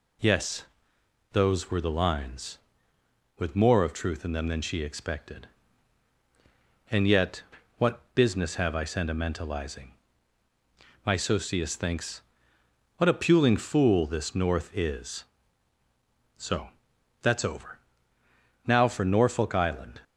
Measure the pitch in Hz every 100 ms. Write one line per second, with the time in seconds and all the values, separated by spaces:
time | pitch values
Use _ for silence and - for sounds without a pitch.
0 | _ _ 110 95 - - - _ _ _
1 | _ _ _ 107 98 92 - 90 82 78
2 | 90 76 64 64 - - _ _ _ _
3 | _ _ _ _ 87 90 113 113 82 -
4 | 92 76 90 80 82 80 - 87 73 -
5 | - 76 - - - _ _ _ _ _
6 | _ _ _ _ _ _ _ _ _ 107
7 | 98 101 90 - - - _ _ 120 -
8 | _ - 123 95 82 - 85 78 80 -
9 | 82 80 82 78 80 73 71 - 65 _
10 | _ _ _ _ _ _ _ _ - _
11 | - 92 - 104 - 95 80 - 87 85
12 | - - _ _ _ _ _ _ _ _
13 | 175 170 - 170 139 101 - 151 131 92
14 | 76 80 - 92 90 87 - 101 82 67
15 | - - - _ _ _ _ _ _ _
16 | _ _ _ _ - 85 69 _ _ _
17 | _ _ 120 117 95 73 - - _ _
18 | _ _ _ _ _ _ - 120 123 -
19 | 95 101 120 - 113 95 85 67 62 -
20 | _